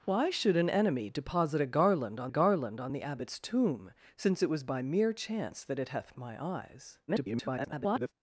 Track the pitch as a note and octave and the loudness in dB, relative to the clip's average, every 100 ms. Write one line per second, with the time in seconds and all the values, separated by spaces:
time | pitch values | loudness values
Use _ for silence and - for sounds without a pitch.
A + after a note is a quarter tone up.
0 | - G3 D#4+ F4 A3 E3+ E3+ G3+ G#3+ B2+ | 0 2 2 2 4 4 4 4 4 2
1 | G#2 - C#3 F3 D#3+ D3+ C#3 C3+ F#3+ F3 | -2 -6 -2 0 2 2 2 4 4 4
2 | A2+ A2+ B2+ C3+ F#3 F#3 A#2 A2 B2+ C#3 | 0 -4 -2 4 4 4 0 -4 -6 -4
3 | C#3+ C3 B2 - - B3 A#3 A#2+ F2+ - | -6 -6 -8 -8 -2 2 2 0 -8 -20
4 | - - G3+ F3+ F3+ D#3 C3 C3 C3 F3 | -20 -2 0 2 2 0 -2 -4 0 2
5 | A3 G#3+ - A3 A2 - - C3+ B2+ A#2+ | 2 0 -6 -4 -4 -8 -6 -4 -2 -6
6 | - - B2 A2 E3 E3 - - - - | -8 -12 -12 -8 -6 -6 -10 -18 -20 -18
7 | - F#3+ - A#2 - B2+ - D3 G3 A3+ | -4 -2 -2 -4 -4 -4 -4 -4 -2 -2
8 | - _ | -4 _